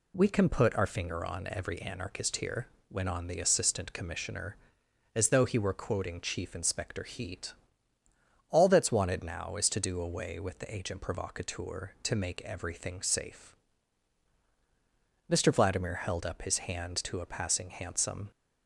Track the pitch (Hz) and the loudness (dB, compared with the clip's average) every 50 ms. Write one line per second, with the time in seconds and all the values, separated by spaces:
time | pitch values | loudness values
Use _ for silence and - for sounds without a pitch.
0 | _ _ - 180 190 208 - - 190 160 - - 123 107 - - 101 - - - | _ _ 2 4 4 4 6 6 4 4 6 6 4 6 6 4 2 2 2 -4
1 | 87 85 85 85 90 90 87 92 92 92 - 98 92 - 90 - - 95 92 92 | -4 -2 -2 -4 -4 -4 -6 -6 -6 -4 -4 -2 -2 -2 -4 -4 -6 -8 -6 -6
2 | 92 - - - - - - - - 90 - 120 123 - - _ _ _ - 95 | -8 -8 -6 -4 -2 -2 -2 -2 -4 -2 -4 -4 -6 -6 -16 _ _ _ -4 -2
3 | 92 92 87 87 87 87 90 87 87 - - - 92 - - - - - - - | -2 0 -2 -2 -4 -4 -4 -2 2 2 2 4 2 0 0 0 -8 -6 -8 -8
4 | 101 82 78 - - - 101 92 87 104 - - - _ _ _ _ _ _ _ | -6 -6 -6 -6 -6 -6 -8 -6 -8 -8 -10 -12 -20 _ _ _ _ _ _ _
5 | _ _ _ 113 107 - 143 131 127 - - 117 101 98 95 - - - 113 98 | _ _ _ 2 4 6 6 6 4 4 2 2 2 2 -2 -2 -4 -2 -2 -2
6 | 92 87 85 87 - - - - 87 - - - 82 - - - 80 _ - - | -2 -4 -6 -6 -6 -4 -4 -4 -6 -6 -8 -2 -2 -2 -2 -2 -6 _ -10 -10
7 | - - - - - 87 - - - - - _ _ _ _ _ _ _ _ _ | -10 -10 -8 -8 -8 -8 -8 -10 -12 -14 -14 _ _ _ _ _ _ _ _ _
8 | _ _ _ _ _ _ _ _ _ _ - 156 180 196 190 170 - - 123 104 | _ _ _ _ _ _ _ _ _ _ 6 8 8 10 8 6 6 6 4 4
9 | 95 90 92 90 87 85 82 87 85 87 90 98 - - - 107 95 92 90 87 | 4 4 0 -2 -2 -6 -6 -6 -6 -6 -2 0 0 2 2 0 -2 -2 -2 -2
10 | 85 85 85 85 85 87 90 90 95 92 - - - - 110 101 92 - 98 95 | -2 -2 -4 -4 -6 -6 -6 -6 -6 -8 -8 -8 -10 -8 -8 -8 -8 -8 -10 -6
11 | - - 92 - 87 - - - - - - - 90 92 85 92 92 98 - _ | -4 -4 -4 -4 -6 -8 -6 -8 -8 -6 -6 -8 -8 -8 -8 -8 -10 -10 -14 _
12 | - - 120 107 92 90 87 - - 107 101 92 - 82 80 - - 90 90 92 | -2 -2 0 0 0 -2 -6 -8 -8 -8 -8 -6 -6 -8 -8 -6 -8 -8 -8 -4
13 | - - - - - - - - - - - _ _ _ _ _ _ _ _ _ | 0 0 0 0 -2 -8 -14 -16 -20 -20 -20 _ _ _ _ _ _ _ _ _
14 | _ _ _ _ _ _ _ _ _ _ _ _ _ _ _ _ _ _ _ _ | _ _ _ _ _ _ _ _ _ _ _ _ _ _ _ _ _ _ _ _
15 | _ _ _ _ _ - 165 165 - 160 143 - 107 95 95 95 90 87 87 - | _ _ _ _ _ 2 2 6 6 6 8 8 6 6 4 0 -2 -2 -4 -4
16 | - - 90 85 - 85 80 - - 98 - - - - 90 87 87 87 87 - | -2 -2 -2 -2 -2 -4 -6 -4 -2 -2 -2 -2 -2 -4 -6 -6 -6 -4 -6 -6
17 | - - - 90 85 - - - 90 85 - - 95 92 - - 90 87 90 - | -4 -4 -6 -6 -6 -8 -6 -6 0 0 0 -2 -2 -8 -8 -8 -8 -4 -2 -2
18 | - 107 98 95 101 101 _ _ _ _ _ _ _ | -2 -2 -2 -8 -10 -10 _ _ _ _ _ _ _